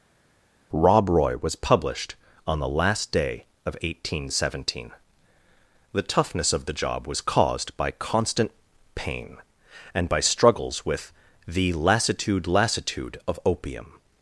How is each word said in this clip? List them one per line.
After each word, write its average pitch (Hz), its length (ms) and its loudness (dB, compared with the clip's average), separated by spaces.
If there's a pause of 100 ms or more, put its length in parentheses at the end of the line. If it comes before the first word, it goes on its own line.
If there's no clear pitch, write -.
(720)
"Rob 92 360 6
Roy" 73 260 4
was - 220 -4
published - 580 0 (320)
on 78 120 0
the 67 100 -2
last 85 420 0
day 67 320 -2 (220)
of 80 160 -6
eighteen 82 480 -6
seventeen. 65 640 -6 (1000)
The 98 100 0
toughness - 500 0
of 71 120 -4
the 76 80 -6
job 62 340 -6
was 69 140 -6
caused 65 540 0
by 71 140 -2
constant - 600 -2 (420)
pain, - 440 -8 (580)
and 87 120 0
by 78 120 2
struggles 73 640 2
with - 260 -4 (360)
"the 90 240 0
lassitude 95 760 2
lassitude 87 800 0
of 92 200 -4
opium." 65 480 -4 (280)